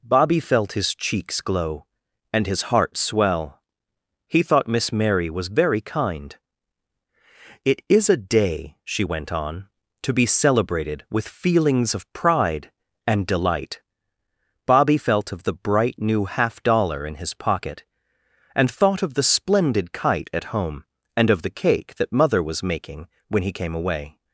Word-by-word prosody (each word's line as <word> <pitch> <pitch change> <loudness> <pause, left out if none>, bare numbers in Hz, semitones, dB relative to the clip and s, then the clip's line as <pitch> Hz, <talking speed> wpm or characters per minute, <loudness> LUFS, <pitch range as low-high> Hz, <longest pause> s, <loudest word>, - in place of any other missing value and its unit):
Bobby 155 +8 +4
felt 110 -8 +1
his 100 -4 -1
cheeks - - -3
glow, 80 -6 -4 0.5
and 110 -2 +1
his 95 -2 -1
heart - - +1
swell. 90 -9 0 0.7
He 165 - +4
thought 150 -7 +3
Miss 115 0 0
Mary 105 -6 +1
was 90 +2 -5
very 105 +2 +2
kind. 80 -9 -5 1.3
"It 135 0 +1
is 205 +2 +5
a - - +6
day," 100 -5 -1
she 105 - -2
went 80 -6 -5
on, 85 +4 -6 0.3
"to 135 - -2
be 125 - +5
celebrated 90 - +2
with 110 0 -3
feelings 145 -10 +2
of 100 - -9
pride 85 - +1 0.3
and 105 -5 +1
delight." 90 -4 -2 0.8
Bobby 145 +4 +6
felt 105 -9 0
of 90 -3 -9
the - - -4
bright 110 +3 +1
new 110 -1 0
half 115 +3 -2
dollar 100 -11 +1
in 75 0 -8
his - - -6
pocket, - - -3 0.7
and 130 -2 +4
thought 195 +9 +2
of 160 -9 -2
the 140 - +1
splendid 140 - +3
kite - - -1
at - - -6
home, 75 -4 -4 0.3
and 115 -1 +3
of 105 -7 +3
the - - -6
cake - - 0
that - - -3
mother - - +4
was 80 +1 -5
making 85 -4 -6 0.2
when 105 -1 0
he 95 -1 -6
came 85 -3 -5
away. 80 -3 -5
105 Hz, 155 wpm, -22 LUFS, 85-125 Hz, 1.3 s, a